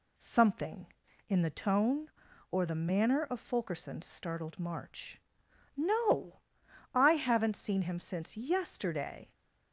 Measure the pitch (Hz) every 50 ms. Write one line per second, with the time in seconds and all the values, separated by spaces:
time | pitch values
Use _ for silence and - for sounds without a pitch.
0 | _ _ _ _ - - - 240 233 214 - - 143 156 160 185 185 - - _
1 | _ _ _ - _ _ 196 180 170 160 - - - 202 190 202 214 233 269 302
2 | 311 - _ _ - - - - - _ - 185 180 160 160 160 165 170 185 196
3 | 214 240 262 285 - - - 220 - - 254 240 233 - 170 - - 143 - 160
4 | - - - - - 175 165 165 160 160 - - 170 170 170 139 - - - -
5 | - - - - _ _ _ _ _ _ _ - - _ _ 277 302 359 427 466
6 | 480 440 175 139 160 175 - - _ _ _ _ _ _ - - - _ - 247
7 | 262 302 330 294 - 247 240 220 214 220 208 - - - 196 196 180 170 175 175
8 | - - 196 165 - - - 214 240 277 349 381 349 - - - - 180 156 147
9 | 143 143 - - - - _ _ _ _ _ _ _ _